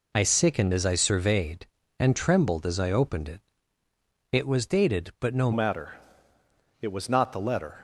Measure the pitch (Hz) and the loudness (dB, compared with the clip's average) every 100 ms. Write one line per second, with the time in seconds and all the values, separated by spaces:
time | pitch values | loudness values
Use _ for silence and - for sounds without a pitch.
0 | _ 110 98 - 170 - 95 92 92 90 | _ 0 2 4 2 2 2 2 0 0
1 | - 95 98 104 78 82 - _ _ _ | 0 2 2 0 -2 -10 -18 _ _ _
2 | 131 123 - 190 131 82 87 87 90 101 | 0 2 2 2 2 0 -2 -2 0 0
3 | 139 85 67 95 _ _ _ _ _ _ | 0 -4 -8 -12 _ _ _ _ _ _
4 | _ _ _ 127 131 131 117 190 196 95 | _ _ _ -2 0 -2 0 2 2 0
5 | 82 _ 120 127 127 113 110 85 73 - | -4 _ -4 0 0 2 0 -2 -8 -18
6 | - _ _ _ _ _ _ _ 110 95 | -20 _ _ _ _ _ _ _ -6 -6
7 | 104 127 123 98 107 113 76 - | -2 0 0 -2 -4 -4 -6 -14